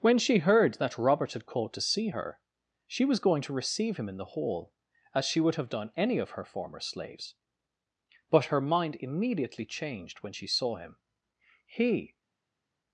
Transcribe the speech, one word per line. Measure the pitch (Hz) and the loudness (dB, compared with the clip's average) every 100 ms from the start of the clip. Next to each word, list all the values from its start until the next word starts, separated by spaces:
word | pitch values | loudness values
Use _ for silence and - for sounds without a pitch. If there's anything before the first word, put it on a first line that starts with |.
When | 226 240 | 6 4
she | - 226 | 6 4
heard | 151 220 170 | 6 6 6
that | - 135 - | 2 -4 0
Robert | 120 143 135 | 2 4 2
had | 120 | -6
called | - 127 110 | -6 -4 -4
to | - | -4
see | - 202 220 | -2 -2 -2
her | 120 - - _ _ _ _ _ | -4 -8 -10 _ _ _ _ _
she | - | 0
was | 269 233 | 2 4
going | 196 151 | 4 2
to | 143 | 0
receive | 135 - - 226 185 | -4 -2 -2 -2 -2
him | 104 | -6
in | |
the | 95 92 | -6 -8
hall, | - 139 87 - _ _ _ _ | -4 -4 -4 -8 _ _ _ _
as | 135 | -2
she | 135 165 | 0 2
would | 160 | 2
have | 156 123 | 2 -4
done | 113 107 - | -6 -6 -2
any | 220 180 | 0 0
of | 98 | -2
her | - | -8
former | 95 95 87 - | -10 -8 -10 -10
slaves, | - 92 80 - - _ _ _ _ _ _ _ _ _ _ | -10 -8 -10 -12 -16 _ _ _ _ _ _ _ _ _ _
but | 160 | 4
her | - 143 | 4 0
mind | 139 170 165 139 | 2 0 0 -6
immediately | 131 151 247 202 120 - | -6 -2 -2 -2 -4 -6
changed | 113 - 151 113 76 - | -10 -8 -8 -8 -12 -12
when | 104 | -12
she | - 95 | -10 -6
saw | - 127 101 | -2 -2 -4
him. | 82 - _ _ _ _ _ _ _ | -10 -18 _ _ _ _ _ _ _
He | - 240 165 78 _ _ _ _ _ _ _ _ | -2 0 0 -4 _ _ _ _ _ _ _ _